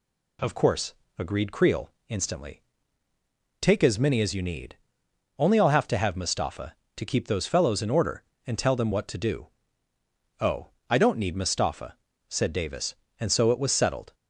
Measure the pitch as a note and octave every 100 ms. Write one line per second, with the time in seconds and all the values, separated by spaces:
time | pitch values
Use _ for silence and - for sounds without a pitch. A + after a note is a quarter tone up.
0 | _ _ _ _ B2 - C#3+ D#2+ - _
1 | _ - F2+ G2+ G#2 - F3+ D#2+ - _
2 | _ G#2+ - D2 C#2+ - _ _ _ _
3 | _ _ _ _ _ _ - G#3 D3 G#2
4 | D3 B2 G2+ F#2+ F2+ D#2 B1+ - _ _
5 | _ _ _ - D#3 A3 E3 C#3+ - G#2
6 | G#2 F#2 E2+ - C#2 - C#2 _ _ -
7 | A2 B2 - G2+ - F3 D#3 G2+ G#2 D3+
8 | G2 - _ _ - A2 C3 B2+ A2+ A2+
9 | - - A2 C2+ - _ _ _ _ _
10 | _ _ _ _ G#2+ C2 - _ _ B2+
11 | A#3 D#3+ F#2+ F2+ F#2 - F#2+ - B1 -
12 | _ _ _ - G2 E2+ D#2 C2 - -
13 | _ _ A2 - A2+ A#2+ C3+ - G2 B1+
14 | - _